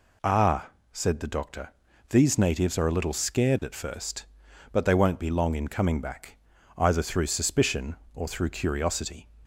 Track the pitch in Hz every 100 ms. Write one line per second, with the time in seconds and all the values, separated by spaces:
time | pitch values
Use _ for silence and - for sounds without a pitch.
0 | _ _ 98 101 101 71 - _ _ -
1 | 95 78 76 76 73 - 69 _ _ _
2 | _ 120 143 - 92 82 90 - 80 85
3 | 85 71 - - 127 135 73 - 71 -
4 | - - - - - - - 104 95 92
5 | 95 90 82 85 82 78 73 - 95 78
6 | 67 - - - _ _ _ - 87 85
7 | 78 92 76 - - - - 73 67 -
8 | - - 82 - 117 - 82 73 82 -
9 | - - - -